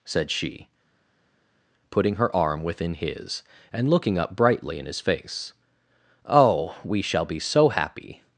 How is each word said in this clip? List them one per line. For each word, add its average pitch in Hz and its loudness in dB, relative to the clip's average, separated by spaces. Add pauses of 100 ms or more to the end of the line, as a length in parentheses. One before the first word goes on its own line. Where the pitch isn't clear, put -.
said 78 -2
she, - -6 (1200)
putting 101 0
her 117 0
arm 78 0
within 85 -4
his, - -8 (300)
and 120 0
looking 113 2
up 85 -2
brightly 104 2
in 67 -10
his 71 -10
face, - -4 (720)
"Oh, 101 4
we 98 0
shall 82 0
be 80 -6
so 147 4
happy!" - -4 (160)